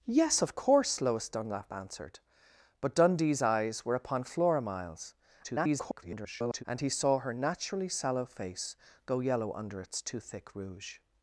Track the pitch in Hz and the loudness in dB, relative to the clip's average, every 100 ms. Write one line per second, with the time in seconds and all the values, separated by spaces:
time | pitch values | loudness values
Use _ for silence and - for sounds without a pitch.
0 | - 254 320 - 170 - - 277 - - | 4 4 4 4 2 0 6 6 6 2
1 | 127 113 - 113 110 101 - 98 95 - | 2 2 -2 -6 -4 -4 -6 -10 -10 -12
2 | 73 - _ _ _ _ _ _ 135 170 | -12 -14 _ _ _ _ _ _ 0 6
3 | 175 180 160 139 120 110 110 110 120 123 | 6 6 2 4 4 4 2 -2 -2 -2
4 | - 131 127 - 175 156 110 92 87 80 | 0 -4 -4 2 4 4 0 -4 -6 -10
5 | - _ _ _ - 123 156 139 - - | -16 _ _ _ -6 0 2 0 -2 -10
6 | 170 110 104 - 120 - 123 123 139 - | -8 -10 -10 -4 -4 -4 -6 -2 -2 2
7 | 139 135 127 120 143 175 - 196 185 - | 2 2 0 -2 -2 -2 -6 -4 -4 -2
8 | 135 127 123 - 95 92 - - - _ | -2 -2 -4 -6 -8 -6 -12 -12 -20 _
9 | - 127 127 123 107 95 107 98 92 - | -4 -2 2 0 -2 -6 -8 -8 -8 -10
10 | - 120 - 101 - 101 95 92 - - | -8 -10 -10 -14 -12 -10 -10 -10 -14 -14
11 | _ _ | _ _